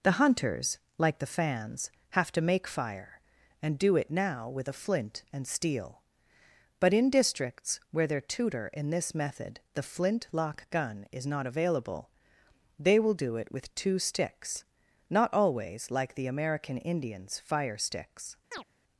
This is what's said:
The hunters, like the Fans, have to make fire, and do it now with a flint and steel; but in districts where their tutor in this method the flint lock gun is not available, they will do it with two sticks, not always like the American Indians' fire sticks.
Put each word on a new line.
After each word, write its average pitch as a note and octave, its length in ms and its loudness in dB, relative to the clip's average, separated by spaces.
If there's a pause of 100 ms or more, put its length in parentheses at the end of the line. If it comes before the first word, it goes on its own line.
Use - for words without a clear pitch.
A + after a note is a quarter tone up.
The F#3+ 100 8
hunters, E3 640 4 (180)
like D#3+ 220 2
the - 120 -6
Fans, A#2+ 600 -4 (200)
have F3+ 200 2
to E3+ 100 2
make F3 240 2
fire, G#2 560 -6 (400)
and D3+ 160 -2
do F#3+ 180 6
it - 140 2
now D3+ 400 -2
with C3+ 180 -4
a C#3 60 -6
flint C3 480 -2 (100)
and C3+ 160 -8
steel; - 540 -2 (800)
but F3+ 120 6
in A#3+ 200 4
districts - 680 0 (120)
where D#3+ 160 2
their D3 120 0
tutor C#3 540 -4
in D3 160 -4
this E3+ 240 -2
method C#3+ 460 -6 (160)
the C#3+ 80 -2
flint G3+ 480 -2
lock D#3+ 400 -4
gun G#2+ 400 -2
is B2+ 160 -6
not C#3+ 180 -2
available, C3 640 -2 (680)
they F#3 180 6
will A3 160 4
do C3 220 -2
it A2+ 160 -6
with - 240 -10
two F#3+ 240 0
sticks, - 640 -4 (440)
not G#3 280 2
always A#2 560 0
like C3 240 -2
the C3 100 -2
American C#3+ 540 -2
Indians' A#2 580 -4
fire C#3 400 -4
sticks. - 600 -8 (640)